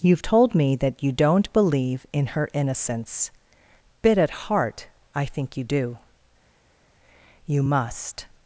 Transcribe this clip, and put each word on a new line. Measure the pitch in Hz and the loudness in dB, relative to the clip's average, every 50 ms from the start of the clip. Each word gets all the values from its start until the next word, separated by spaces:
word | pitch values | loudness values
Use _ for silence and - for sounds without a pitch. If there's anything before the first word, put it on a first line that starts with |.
| - | 6
You've | 180 180 156 | 4 4 4
told | - - 220 226 247 240 - | 2 2 4 4 4 4 4
me | 165 143 135 135 | 2 2 2 2
that | 131 - 135 123 - | 0 0 -2 -2 -2
you | - 139 | -4 -4
don't | 131 - 151 147 170 196 202 - | 0 2 2 4 4 2 0 2
believe | - 220 208 180 147 135 127 127 127 127 - _ | 2 2 2 4 2 0 0 -2 -4 -6 -8 _
in | - 147 139 | -2 -2 -2
her | - - 151 151 - | -2 -2 -4 -4 -2
innocence, | - 143 139 135 131 - - - 117 117 113 - - - - - - _ _ _ _ _ _ _ _ _ _ _ _ _ | -2 -2 -2 -2 -2 -4 -4 -6 -6 -6 -8 -10 -8 -8 -8 -10 -10 _ _ _ _ _ _ _ _ _ _ _ _ _
bit | - 220 220 | 2 4 4
at | 196 160 - | 4 2 0
heart | - - - - 214 190 127 110 - - - - _ _ _ _ | -2 -10 -6 -2 0 0 0 -2 -6 -12 -20 -20 _ _ _ _
I | _ 147 143 | _ -6 -6
think | 131 - 151 135 127 - | -4 -4 -6 -8 -6 -8
you | 135 127 | -10 -6
do. | 113 143 143 127 120 120 113 _ _ _ _ _ _ _ _ _ _ _ _ _ _ _ _ _ _ _ _ _ _ _ _ _ _ _ _ _ | -2 -2 -2 -2 -4 -8 -14 _ _ _ _ _ _ _ _ _ _ _ _ _ _ _ _ _ _ _ _ _ _ _ _ _ _ _ _ _
You | - 147 143 | -2 -2 0
must. | 135 135 143 135 120 117 - - - - - - - - - _ _ | 0 2 0 0 -2 -4 -8 -12 -14 -14 -14 -14 -18 -18 -20 _ _